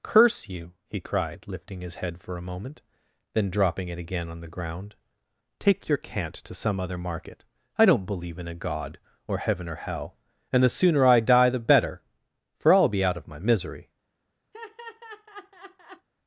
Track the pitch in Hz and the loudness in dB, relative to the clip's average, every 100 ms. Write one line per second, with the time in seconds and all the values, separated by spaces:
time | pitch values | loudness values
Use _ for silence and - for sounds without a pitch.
0 | - 214 233 - - 90 85 _ _ 101 | 4 4 4 2 -8 -10 -10 _ _ -8
1 | - 98 80 80 - 92 - 92 90 - | -2 -2 -2 -6 -10 -10 -8 -8 -8 -6
2 | 90 85 - 87 90 90 110 151 _ _ | -6 -6 -8 -8 -6 -6 -8 -12 _ _
3 | _ _ _ 110 98 98 92 90 90 87 | _ _ _ -2 0 2 2 2 -6 -6
4 | 82 90 82 82 82 87 85 85 101 _ | -4 -4 -4 -8 -8 -6 -6 -6 -10 _
5 | _ _ _ _ _ _ - 196 - 143 | _ _ _ _ _ _ 0 0 0 -2
6 | - 98 82 - - 92 117 95 90 90 | -2 -6 -6 -8 -10 -2 -2 -2 -4 -4
7 | 87 82 - - _ _ _ - 220 123 | -4 -6 -8 -16 _ _ _ 2 4 4
8 | 92 92 85 85 85 85 90 78 73 - | 0 -4 -4 -8 -8 -6 -4 -4 -6 -12
9 | _ _ - 98 - 92 85 80 - 80 | _ _ -4 -2 0 -2 -4 -8 -6 -6
10 | 73 _ _ _ _ 131 127 - 180 151 | -6 _ _ _ _ 2 2 4 4 6
11 | 127 123 113 123 127 123 113 135 82 - | 6 6 6 4 4 2 4 4 4 -8
12 | _ _ _ _ _ _ 156 190 147 101 | _ _ _ _ _ _ 4 6 4 2
13 | 95 85 80 78 101 110 85 73 - _ | 0 0 -8 -4 2 2 0 -10 -16 _
14 | _ _ _ _ _ 440 453 - 466 440 | _ _ _ _ _ -16 -16 -14 -16 -16
15 | 453 427 _ 392 381 370 370 _ 339 370 | -18 -18 _ -20 -20 -20 -20 _ -20 -20
16 | _ _ | _ _